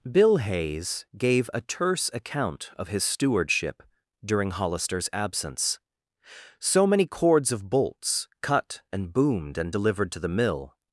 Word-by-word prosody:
Bill 210 - +7
Hayes 85 - -3
gave 125 -1 +2
a 120 - -3
terse 180 +4 0
account - - -5
of - - -8
his 100 -2 -2
stewardship 135 +4 +1 0.4
during 100 -2 0
Hollister's 90 -1 -2
absence. 90 -10 -1 0.8
So 190 +1 +5
many 200 -1 +5
cords 155 -4 +4
of 100 -5 -6
bolts - - 0
cut - - -1
and 95 -2 -6
boomed 100 - 0
and 85 +1 -4
delivered 105 -1 -1
to - - -7
the 90 - -3
mill. 85 - -1
105 Hz, 135 wpm, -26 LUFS, 90-135 Hz, 0.8 s, Bill